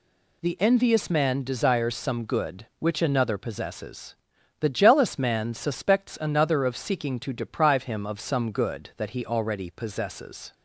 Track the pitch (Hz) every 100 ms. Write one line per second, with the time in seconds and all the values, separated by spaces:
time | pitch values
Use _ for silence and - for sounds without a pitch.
0 | _ _ _ _ 175 - 214 247 240 220
1 | - 165 135 131 127 127 139 120 117 -
2 | - 120 110 117 82 92 113 _ 160 -
3 | 156 139 120 101 120 98 85 - 71 -
4 | - - _ _ _ _ 151 127 202 285
5 | 220 - 127 113 113 117 147 - - 196
6 | - - 156 147 156 151 127 120 - 196
7 | 143 123 139 117 110 - 151 135 - 110
8 | 104 107 - 131 117 101 107 71 80 _
9 | 104 123 110 117 110 101 87 - 110 104
10 | 98 - 50 - - _